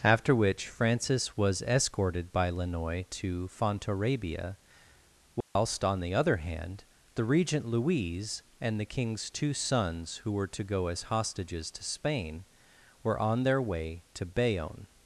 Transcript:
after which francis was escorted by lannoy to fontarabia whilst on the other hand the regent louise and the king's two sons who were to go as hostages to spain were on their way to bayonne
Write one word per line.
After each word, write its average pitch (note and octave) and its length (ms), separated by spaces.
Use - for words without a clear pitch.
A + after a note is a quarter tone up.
after A2+ 300
which G#2 340
francis A#2+ 680
was G2 240
escorted F#2 680
by F2+ 180
lannoy F2 600
to F2+ 360
fontarabia G2+ 1080
whilst - 480
on F#2+ 160
the F2 160
other C#3+ 220
hand E2 460
the A#2+ 100
regent D3 440
louise A#2 760
and A2 200
the G#2+ 60
king's A2+ 440
two D3 240
sons E2+ 720
who A2 80
were G2+ 160
to - 160
go F#2+ 240
as F2 160
hostages F2+ 680
to - 120
spain F#2+ 600
were A2 160
on A2+ 240
their C3+ 180
way E2 400
to - 100
bayonne G2 600